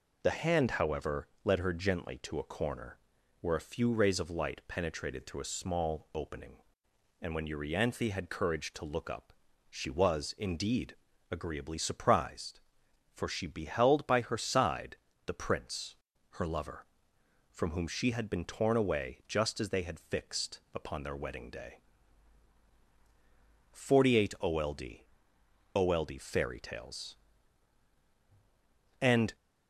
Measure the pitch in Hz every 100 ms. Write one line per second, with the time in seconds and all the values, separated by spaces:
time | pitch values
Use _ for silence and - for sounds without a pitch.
0 | _ _ 92 - 160 170 123 - 80 73
1 | 78 71 - _ 101 92 90 82 95 90
2 | - 64 - 76 - - 78 64 60 -
3 | _ _ _ _ 90 80 - - 120 110
4 | 101 92 85 85 71 65 - - 85 -
5 | 73 65 - 73 67 - 95 87 82 78
6 | - 80 69 - 60 - _ _ _ _
7 | _ _ 82 80 78 73 73 85 120 -
8 | 117 98 90 - 92 80 - - 78 80
9 | - 57 _ - _ _ _ - - 71
10 | 92 78 71 - 101 82 101 120 69 -
11 | _ _ _ 85 85 73 71 80 - -
12 | - 101 - - - - _ _ _ _
13 | _ - 85 - 85 95 - - 120 151
14 | - 123 113 113 - 131 107 64 - -
15 | _ _ - - - 101 - - - -
16 | _ _ _ - 85 80 73 - - _
17 | _ _ _ _ _ - 92 87 85 -
18 | 127 120 110 92 82 - 110 113 98 73
19 | 65 64 _ 104 110 - 104 95 87 82
20 | - 87 - - - - _ - - 78
21 | 69 71 69 65 62 60 58 - _ _
22 | _ _ _ - _ _ _ _ _ _
23 | _ _ _ _ _ _ _ - - 135
24 | 131 117 101 - 92 80 73 71 64 55
25 | _ _ _ _ _ _ _ 101 90 82
26 | 76 67 - 90 65 60 - 57 64 -
27 | - - _ _ _ _ _ _ _ _
28 | _ _ _ _ _ _ _ _ _ _
29 | 131 117 110 - _ _